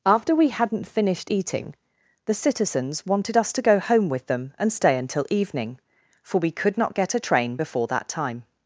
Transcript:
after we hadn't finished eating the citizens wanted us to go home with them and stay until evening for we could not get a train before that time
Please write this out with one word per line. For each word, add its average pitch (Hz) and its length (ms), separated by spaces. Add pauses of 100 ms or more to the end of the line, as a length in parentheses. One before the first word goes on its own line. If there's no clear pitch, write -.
after 226 300
we 311 140
hadn't 226 380
finished 196 440
eating - 460 (500)
the 214 100
citizens 143 720
wanted 202 320
us 220 120
to 247 120
go 208 160
home 220 280
with 131 200
them 131 320
and 220 120
stay 147 260
until 131 340
evening 131 480 (440)
for - 160
we 165 120
could 196 260
not 226 160
get 190 220
a 240 40
train 123 380
before 131 320
that 127 220
time 123 340 (220)